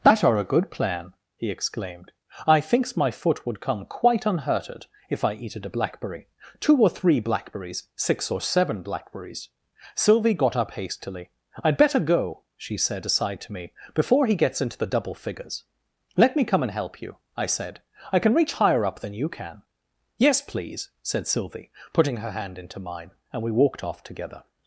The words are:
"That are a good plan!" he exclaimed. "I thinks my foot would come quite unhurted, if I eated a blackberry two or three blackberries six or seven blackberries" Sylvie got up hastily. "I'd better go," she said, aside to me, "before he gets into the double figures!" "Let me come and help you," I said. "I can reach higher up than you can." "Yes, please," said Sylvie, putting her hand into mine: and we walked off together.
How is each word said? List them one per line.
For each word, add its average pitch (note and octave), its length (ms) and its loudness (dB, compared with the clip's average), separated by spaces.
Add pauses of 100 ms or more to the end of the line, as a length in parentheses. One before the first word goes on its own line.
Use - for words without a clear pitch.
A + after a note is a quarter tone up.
"That G#3+ 200 6
are A#2+ 140 6
a G#2 60 0
good D#3+ 280 2
plan!" F2+ 420 -4 (220)
he A2 160 -4
exclaimed. F2+ 600 -8 (360)
"I D#3 120 8
thinks - 380 0
my C#3 140 2
foot - 340 0
would A#2 140 -4
come G#2 260 -4
quite - 400 2
unhurted, C#3+ 640 -2 (240)
if - 120 -2
I G#2+ 100 0
eated A2 320 -10
a G2 40 -6
blackberry G2 580 -6 (320)
two D4+ 160 6
or A#3 140 6
three D#3+ 300 2
blackberries G2 760 -6
six - 360 -2
or F#2 100 -2
seven C#3 400 0
blackberries" F#2 680 -10 (460)
Sylvie A3 380 4
got C#3 220 0
up A#2 160 0
hastily. F#2+ 580 -10 (340)
"I'd D3+ 140 2
better C#4 220 4
go," C3+ 420 0 (160)
she - 200 -8
said, G2 280 -4
aside G2+ 360 -2
to - 120 -12
me, F2+ 200 -10 (200)
"before C4 320 4
he G#3+ 80 2
gets D#3 260 0
into B2 180 -4
the G#2+ 100 -2
double G2+ 300 -2
figures!" - 480 -10 (520)
"Let B3+ 180 6
me C#4+ 120 2
come E3 180 2
and A#2 80 -2
help G2 320 -6
you," F#2+ 140 -10 (200)
I G#2+ 120 -2
said. - 340 -6 (300)
"I F#3 80 4
can A3+ 160 4
reach E4 160 2
higher D3 340 2
up F#2 140 -4
than G2+ 140 -8
you B2 140 -2
can." E2+ 340 -10 (540)
"Yes, C4 260 4
please," F#2 480 -8 (120)
said G#2 240 -4
Sylvie, F#2+ 460 -4 (200)
putting C#3 260 2
her G#2+ 120 -6
hand F#2+ 300 -8
into F2 180 -12
mine: F2 320 -10 (220)
and A#2+ 100 -4
we A#2 80 -2
walked B2 320 4
off E2+ 220 -8
together. E2+ 400 -10 (220)